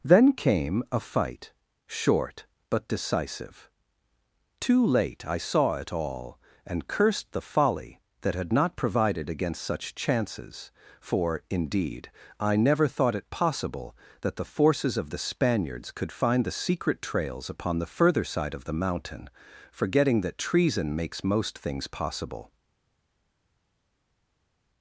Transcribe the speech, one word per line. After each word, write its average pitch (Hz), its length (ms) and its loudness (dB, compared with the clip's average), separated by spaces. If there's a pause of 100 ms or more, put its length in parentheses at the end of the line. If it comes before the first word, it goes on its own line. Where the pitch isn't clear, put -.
Then 226 300 8
came 95 480 0 (100)
a 117 80 0
fight, - 520 -4 (340)
short - 600 0 (260)
but 113 160 -2
decisive. - 800 -6 (880)
Too 247 240 4
late 120 440 2
I 85 100 -2
saw 123 380 2
it 69 180 -6
all, 65 460 -6 (260)
and 85 220 -4
cursed - 460 0
the 90 80 -4
folly 92 600 -2 (200)
that 98 120 0
had 90 180 -4
not 151 240 2
provided 104 540 0
against 82 340 -4
such - 300 -6
chances, - 800 -4 (280)
for, 85 520 -2
indeed, 82 580 -2 (300)
I 104 160 2
never 139 320 4
thought 123 260 0
it 101 160 -6
possible 71 680 -4 (260)
that - 160 -2
the 90 100 -6
forces 147 480 2
of 82 140 -4
the 85 80 -6
Spaniards 87 720 -2
could - 220 -6
find 123 320 2
the 92 60 -2
secret - 500 -2
trails 69 480 -4
upon 85 280 -2
the 82 140 -2
further 165 320 2
side 76 300 -4
of 67 100 -10
the 80 80 -6
mountain, 85 560 -4 (420)
forgetting 120 520 2
that 85 160 -4
treason 107 580 2
makes 82 300 -4
most 101 320 0
things 69 300 -6
possible. - 640 -6 (2250)